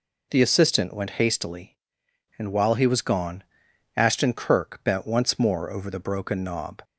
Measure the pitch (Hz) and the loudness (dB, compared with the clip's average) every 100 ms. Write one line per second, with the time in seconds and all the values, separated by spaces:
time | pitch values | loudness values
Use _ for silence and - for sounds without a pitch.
0 | _ _ _ 135 123 - 156 - 90 104 | _ _ _ 2 4 4 4 2 -2 -4
1 | 98 - 117 - 87 87 95 _ _ _ | -6 0 0 0 -6 -10 -14 _ _ _
2 | _ _ _ - 101 104 107 113 127 123 | _ _ _ -8 -2 2 2 4 2 2
3 | - 98 87 92 _ _ _ _ _ - | 0 0 -2 -8 _ _ _ _ _ 0
4 | 113 - 131 - - 113 - - - 95 | 0 2 0 -2 2 2 2 -4 -2 -2
5 | - 117 123 - 113 87 85 101 95 92 | 0 0 0 2 0 0 -4 -6 -6 -8
6 | - 98 - 95 92 87 78 92 - | -4 -4 -4 -4 -4 -6 -8 -12 -20